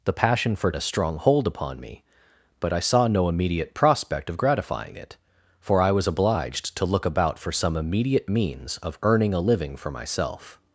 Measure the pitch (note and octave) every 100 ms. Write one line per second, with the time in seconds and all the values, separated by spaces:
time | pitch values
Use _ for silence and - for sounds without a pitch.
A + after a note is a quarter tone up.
0 | - - A2+ A#2+ A#2 G#2 F#2 D#2 - -
1 | E2 D#2+ - D3 B2 - C#2 C3 A2 G#2+
2 | _ _ _ _ _ _ F2 E2+ - B2
3 | A#2+ G2+ F2 E2+ F2+ E2+ D#2 - D3+ C#3+
4 | - D2 - E2 C3 C3+ - A1+ A1 G#2
5 | - - _ _ _ _ - G2 F#2+ G2
6 | F#2 E2 G2+ A2+ B1+ - - - F2+ F#2+
7 | F2+ D#2 E2+ - E2+ - F2 D#2+ D#2 G2+
8 | B2+ C3+ - G#2+ F#2 B1+ D2+ - E2 -
9 | G#2+ A2+ G#2+ F2+ F#2+ A2 D2 C2+ D2+ B1+
10 | - - C#2+ - - - _